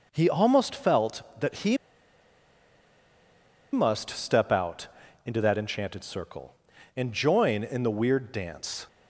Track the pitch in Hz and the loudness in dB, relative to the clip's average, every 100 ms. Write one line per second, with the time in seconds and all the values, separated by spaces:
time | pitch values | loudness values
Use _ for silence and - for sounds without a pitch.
0 | _ - 170 151 226 269 - - 190 135 | _ 0 2 4 4 4 2 -2 2 4
1 | 110 - - - 147 - 202 247 _ _ | 2 -4 -18 -6 -6 -2 0 0 _ _
2 | _ _ _ _ _ _ _ _ _ _ | _ _ _ _ _ _ _ _ _ _
3 | _ _ _ _ _ _ _ 262 131 107 | _ _ _ _ _ _ _ 2 2 2
4 | - - - 120 110 101 87 - - - | -6 -12 2 2 4 0 0 -8 -18 -20
5 | - _ - 117 107 101 104 - 98 95 | -20 _ -6 0 2 0 -4 -6 -6 -8
6 | - 98 85 - 65 _ _ - - - | -10 -10 -10 -12 -16 _ _ -20 -12 -6
7 | 127 101 143 202 190 107 113 123 117 107 | -4 0 2 4 2 0 -4 -2 -2 0
8 | 120 131 123 107 87 76 - - - _ | 2 0 -2 -8 -8 -10 -12 -12 -14 _